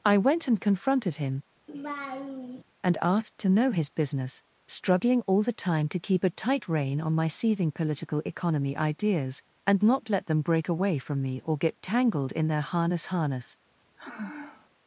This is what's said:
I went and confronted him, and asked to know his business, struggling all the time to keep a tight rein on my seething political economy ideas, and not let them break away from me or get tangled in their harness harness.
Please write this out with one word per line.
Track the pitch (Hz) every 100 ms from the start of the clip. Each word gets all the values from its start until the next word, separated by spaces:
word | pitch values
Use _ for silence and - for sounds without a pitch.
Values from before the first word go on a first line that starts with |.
I | 208 202
went | 226 330 277
and | 214
confronted | 208 190 - 269 180 147
him, | 139 135 - _ - 285 285 285 277 269 277 269 247 254 - _
and | 185 175
asked | 175 202 - -
to | 190
know | 196 262
his | 185 147
business, | - 147 135 131 - _ _ -
struggling | - - 180 240 247
all | 208 196
the | 214
time | - 180 160 151
to | 175
keep | - 185
a | 185
tight | - 220 277 -
rein | 160 135 143
on | 160
my | 160 160
seething | - 226 202 160
political | - 156 147 - 151
economy | 175 - 175 156 139 135
ideas, | 151 151 214 175 131 131 _ _
and | - 202
not | 214 254 -
let | 202 -
them | 156
break | 147 165 165
away | 165 196 147
from | - 139
me | 135 127
or | - 151
get | 160 -
tangled | - 226 254 160 135
in | - 156
their | 151
harness | 147 175 170 175 -
harness. | 180 151 131 - - _ _ _ _ - - 196 - 285 - _ _